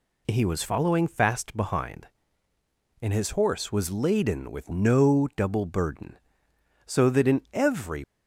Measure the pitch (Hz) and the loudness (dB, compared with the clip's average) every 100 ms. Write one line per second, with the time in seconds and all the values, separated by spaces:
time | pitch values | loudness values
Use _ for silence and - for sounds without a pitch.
0 | _ _ - 113 101 78 - 110 170 170 | _ _ -4 0 0 0 -2 -2 2 2
1 | 165 - 110 117 - 107 101 87 62 - | 0 2 0 0 -8 -6 -2 -4 -6 -14
2 | - _ _ _ _ _ _ _ _ _ | -20 _ _ _ _ _ _ _ _ _
3 | 110 104 101 - 214 - - 104 87 101 | -4 -2 -2 0 -2 -2 -4 -4 -2 -2
4 | 156 214 139 73 65 71 - 85 107 127 | 0 0 0 -2 -6 -12 -8 0 4 6
5 | 139 143 139 - 98 107 92 95 85 65 | 6 4 0 -2 -2 -2 -2 -2 -2 -4
6 | - - _ _ _ _ _ _ - - | -16 -18 _ _ _ _ _ _ -4 2
7 | 127 131 127 135 _ - 285 220 90 76 | 4 4 4 2 _ -2 0 -2 -6 -8
8 | - _ | -10 _